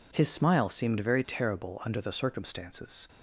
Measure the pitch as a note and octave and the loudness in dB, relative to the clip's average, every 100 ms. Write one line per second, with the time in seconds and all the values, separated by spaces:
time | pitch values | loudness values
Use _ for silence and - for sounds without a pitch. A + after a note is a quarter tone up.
0 | - - D3+ - D3+ F3 G2 - A#2 A2 | -2 2 2 4 4 4 2 0 0 2
1 | G#2 B2+ B2+ - A#2+ F#2+ F#2 G2 A#2 A2 | 2 2 0 -2 0 -2 -6 -6 -4 -2
2 | G2 - C3 - F#2 - F2+ - - - | -4 -2 -2 -2 -8 -8 -10 -12 -8 -8
3 | - - | -8 -16